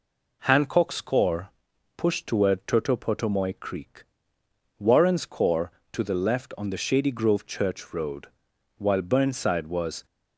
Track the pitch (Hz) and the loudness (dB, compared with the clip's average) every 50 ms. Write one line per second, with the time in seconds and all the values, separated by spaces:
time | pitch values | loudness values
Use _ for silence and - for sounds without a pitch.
0 | _ _ _ _ _ _ _ _ - - 131 143 147 135 - 175 170 - - - | _ _ _ _ _ _ _ _ 0 2 2 2 2 2 2 2 2 2 -4 -12
1 | - - 139 123 104 90 82 85 92 - _ _ _ _ _ _ _ _ _ - | -6 0 2 2 2 2 0 -2 -6 -10 _ _ _ _ _ _ _ _ _ -4
2 | - 175 170 - _ - 117 104 101 98 98 92 _ - - 113 - - 127 120 | -2 -2 -2 -4 _ -2 0 2 4 2 2 0 _ 0 0 0 2 0 -2 -2
3 | - - 107 - 117 107 101 101 95 95 92 _ - - - 80 69 _ _ - | -2 -4 -2 -2 -2 -2 0 0 -2 -2 -4 _ -10 -10 -10 -10 -10 _ _ -20
4 | - _ _ _ _ _ _ _ _ _ _ _ _ _ _ _ 101 107 120 143 | -20 _ _ _ _ _ _ _ _ _ _ _ _ _ _ _ 4 4 6 6
5 | 170 185 185 165 - _ - - 107 90 82 80 85 - _ _ _ _ - - | 6 4 2 -2 -4 _ -4 0 0 2 2 0 -2 -4 _ _ _ _ -6 -4
6 | 107 92 95 90 92 104 123 127 - _ - - 101 98 95 90 - - 135 135 | -2 -2 -2 0 0 0 -2 -2 -6 _ -10 -8 -6 -6 -6 -6 -2 0 0 0
7 | 139 143 123 113 113 110 104 101 - - - - 104 95 90 - - - - 85 | 0 -2 -4 0 2 2 2 2 -2 -8 -6 -2 -2 -2 -2 -6 -14 -8 -6 -4
8 | 80 73 69 71 - - _ _ _ _ _ _ _ _ _ _ 101 101 98 95 | -4 -4 -6 -10 -14 -18 _ _ _ _ _ _ _ _ _ _ 0 2 2 2
9 | 90 90 127 135 135 139 131 - - 107 87 85 78 78 87 87 85 82 78 - | 2 2 2 2 2 0 -2 -2 -2 0 0 0 -2 -4 -4 -4 -4 -4 -6 -10
10 | _ _ _ _ _ _ _ | _ _ _ _ _ _ _